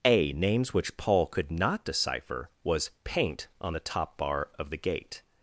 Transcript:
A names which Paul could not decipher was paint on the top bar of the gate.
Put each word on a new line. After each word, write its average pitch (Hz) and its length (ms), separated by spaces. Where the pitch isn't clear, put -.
A 92 300
names 104 400
which - 240
Paul 92 300
could 76 240
not 98 340
decipher - 640
was 82 260
paint - 440
on 85 160
the 80 60
top - 380
bar 71 400
of 73 140
the 78 60
gate. - 460